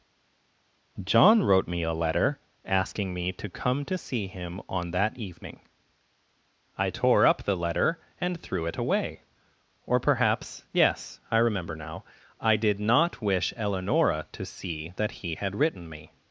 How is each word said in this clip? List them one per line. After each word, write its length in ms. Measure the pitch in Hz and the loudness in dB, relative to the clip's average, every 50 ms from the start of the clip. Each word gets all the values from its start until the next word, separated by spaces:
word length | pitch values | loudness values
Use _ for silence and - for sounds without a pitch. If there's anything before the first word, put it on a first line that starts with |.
| _ _ _ _ _ _ _ _ _ _ _ _ _ _ _ _ _ _ _ 107 92 | _ _ _ _ _ _ _ _ _ _ _ _ _ _ _ _ _ _ _ -10 -4
"John 400 | - - 113 135 196 233 226 147 | 4 6 8 8 8 8 6 6
wrote 240 | 101 95 95 - | 6 4 4 4
me 140 | - 87 87 | 2 -2 -2
a 120 | 82 82 82 | 0 -2 0
letter 460 | 82 82 80 82 87 98 135 143 _ _ _ _ _ _ | 0 0 0 2 2 2 2 0 _ _ _ _ _ _
asking 500 | - 95 95 95 - - - 101 92 90 | 0 0 0 0 -2 -4 -6 -4 -4 -4
me 180 | 90 87 90 95 | -4 -4 -4 -6
to 160 | - - 95 | -6 -10 -10
come 340 | - - - 123 127 143 143 | -8 -2 -2 0 0 0 -2
to 120 | - 185 | -4 -6
see 300 | 185 - - 135 117 101 | -6 -4 -6 -4 -4 -4
him 340 | 95 - 95 90 87 87 98 - - | -6 -6 -6 -6 -6 -6 -8 -6 -4
on 220 | 98 90 87 87 | -4 -2 -2 -2
that 260 | 85 90 101 110 - | 0 0 0 0 -2
evening. 440 | - 107 92 87 - 101 82 - - _ _ _ _ _ _ _ _ _ _ _ _ _ _ _ _ _ _ _ _ _ _ _ | -6 -8 -10 -8 -10 -12 -14 -14 -16 _ _ _ _ _ _ _ _ _ _ _ _ _ _ _ _ _ _ _ _ _ _ _
I 140 | - 98 92 | -4 -4 -2
tore 360 | 85 - - 127 120 104 113 | -2 0 2 4 6 6 6
up 180 | 143 175 - - | 4 4 2 0
the 120 | - 98 | -2 0
letter 420 | 87 85 85 82 87 101 151 165 _ _ _ _ _ | 0 0 -2 0 2 0 0 0 _ _ _ _ _
and 180 | 170 185 180 | -4 -4 -4
threw 280 | 165 - - - 87 82 | -6 -6 -4 -2 -2 -2
it 100 | 85 - | -2 -2
away 460 | - 117 135 185 214 156 82 80 - _ _ _ _ _ _ _ _ _ _ _ _ _ | -2 -2 -2 -2 -2 -2 -4 -8 -12 _ _ _ _ _ _ _ _ _ _ _ _ _
or 160 | - 123 123 | 0 0 2
perhaps, 640 | - 151 135 107 123 107 110 - - - - - _ _ | 4 2 2 4 4 2 2 0 -4 -14 -16 -18 _ _
yes, 480 | - 180 160 104 - - - - - _ _ _ | 2 2 4 4 2 -2 -12 -16 -18 _ _ _
I 60 | 117 | 2
remember 380 | 113 117 117 107 95 87 80 80 | 2 4 2 0 -2 -4 -4 -6
now, 280 | 78 78 78 80 95 - - - - - - _ _ | -6 -6 -6 -8 -8 -10 -14 -20 -20 -20 -20 _ _
I 160 | - 110 110 | 0 2 2
did 240 | 107 110 107 101 101 | 4 2 0 0 2
not 400 | 104 107 120 139 165 170 - - | 2 2 4 4 2 0 -2 -4
wish 320 | 113 101 95 90 - - - | 0 0 2 2 0 -4 -6
Eleonora 680 | 120 110 104 98 92 92 95 123 165 156 101 78 78 78 _ | -4 -2 -2 -2 -2 0 0 0 2 2 2 0 -2 -6 _
to 140 | - - - | -8 -8 -8
see 480 | - - - - 92 80 78 78 87 90 | -8 -8 -10 -8 -8 -8 -8 -8 -10 -4
that 160 | - 107 104 | -2 -4 -4
he 220 | - - - 87 80 | -4 -6 -8 -8 -6
had 200 | - 101 98 95 | -4 -4 -4 0
written 340 | 104 143 160 - - 87 80 | 0 -2 -2 -2 -6 -10 -10
me. 220 | 80 78 78 - _ _ _ _ | -10 -12 -14 -18 _ _ _ _